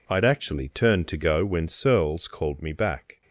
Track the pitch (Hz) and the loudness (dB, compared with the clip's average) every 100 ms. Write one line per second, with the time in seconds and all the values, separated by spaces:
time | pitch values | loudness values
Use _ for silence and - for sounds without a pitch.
0 | _ 95 117 143 - 73 67 - 117 98 | _ 2 2 2 -2 -6 -6 2 4 4
1 | 82 76 80 78 101 87 82 - 139 117 | 0 -2 0 2 0 -2 -2 -2 2 2
2 | 76 82 - - 78 71 78 78 104 67 | 2 -4 -8 -6 -4 -4 -8 -4 -4 -4
3 | - - _ | -12 -20 _